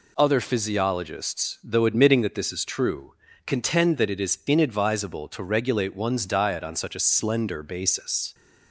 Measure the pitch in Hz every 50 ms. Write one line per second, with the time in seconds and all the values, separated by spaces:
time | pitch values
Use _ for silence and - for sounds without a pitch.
0 | _ _ _ - 147 139 139 127 - - 131 117 101 107 104 98 95 98 92 90
1 | 87 78 78 76 - - - - - - - _ - 123 107 117 113 113 107 117
2 | 135 143 139 127 110 98 - 104 95 - - - - - - - 131 110 82 69
3 | 67 65 _ _ _ _ - _ _ - 139 123 - - - 170 170 175 160 123
4 | 113 101 101 92 98 90 - - _ - 143 160 160 131 101 104 101 107 107 104
5 | 101 92 85 78 76 76 - - 95 90 104 113 123 127 120 104 95 98 - 95
6 | 107 117 127 123 101 95 101 98 104 104 92 82 76 80 82 - - - - -
7 | - - - - - 107 113 117 113 101 87 76 76 78 90 90 95 92 - -
8 | - - - - - - _ _ _ _ _ _ _ _